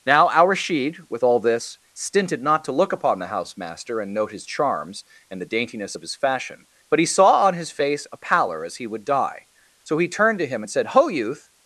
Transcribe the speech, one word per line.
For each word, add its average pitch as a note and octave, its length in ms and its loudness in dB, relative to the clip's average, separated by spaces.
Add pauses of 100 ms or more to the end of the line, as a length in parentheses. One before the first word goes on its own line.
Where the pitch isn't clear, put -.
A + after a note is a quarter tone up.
Now D3 260 6
Al E3 160 6
Rashid E3+ 520 -2 (100)
with A#2 140 -4
all A#2+ 160 6
this A#2 380 0 (160)
stinted F3 480 -2
not D3+ 220 2
to - 80 -6
look F3 200 2
upon A#2+ 280 0
the F2+ 80 -6
house F#2+ 280 -6
master F#2 440 -8
and G2+ 140 -6
note G#2+ 180 -2
his G2 160 -14
charms G2 560 -4 (260)
and F#2+ 100 -10
the F2 120 -8
daintiness A2 440 -4
of G2+ 80 -12
his E2+ 140 -12
fashion; - 520 -4 (220)
but D3+ 100 4
he E3 60 4
saw F#3 380 6
on F#3+ 100 4
his E3+ 160 -10
face C#3+ 440 -2
a - 40 -18
pallor G2 460 -2
as E2+ 140 -12
he B2 100 -10
would G#2+ 160 -8
die; A#2+ 440 -2 (360)
so D#3 140 -2
he E3+ 100 0
turned G#3 320 0
to D#3+ 80 -2
him A#2+ 160 -4
and G#2+ 80 -12
said, A#2+ 200 -2
"Ho, D4 180 4
youth!" C#3 420 -4 (160)